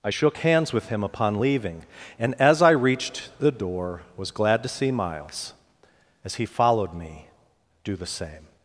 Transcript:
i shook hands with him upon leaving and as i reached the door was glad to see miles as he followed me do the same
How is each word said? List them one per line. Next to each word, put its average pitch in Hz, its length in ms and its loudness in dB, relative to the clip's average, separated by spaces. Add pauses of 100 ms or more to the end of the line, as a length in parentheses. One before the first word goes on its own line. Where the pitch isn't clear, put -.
i 104 80 -2
shook 147 300 0
hands 160 340 2
with 113 160 -2
him 104 140 -4
upon 104 400 -2
leaving 107 460 -2 (320)
and 123 220 -2
as 151 220 6
i 165 100 8
reached 131 580 0 (100)
the 147 120 2
door 90 500 -6 (160)
was 95 120 -8
glad 107 320 2
to - 60 -8
see 135 240 -2
miles 82 640 -6 (680)
as 98 120 -12
he 120 100 -4
followed 110 500 2
me 80 340 -14 (560)
do 101 120 -4
the 87 100 -10
same 78 420 -12 (160)